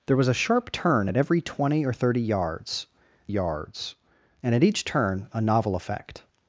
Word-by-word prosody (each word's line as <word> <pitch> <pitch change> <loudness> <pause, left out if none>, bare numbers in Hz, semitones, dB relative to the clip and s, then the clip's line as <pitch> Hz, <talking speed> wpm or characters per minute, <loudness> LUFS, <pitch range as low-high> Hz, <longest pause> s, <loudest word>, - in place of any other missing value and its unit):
There 135 - +4
was 135 -1 +4
a 130 - +4
sharp 230 - +1
turn 135 - +2
at 95 +4 -2
every 170 +5 +3
twenty 145 +1 0
or 130 - 0
thirty 120 +1 +1
yards 95 -8 -2 0.4
yards, 85 -7 -4 0.5
and 120 -1 +1
at 120 - +3
each 200 +3 +4
turn 100 -7 -1
a 115 - -2
novel 110 -2 +2
effect. 90 - -8
120 Hz, 175 wpm, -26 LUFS, 100-145 Hz, 0.5 s, There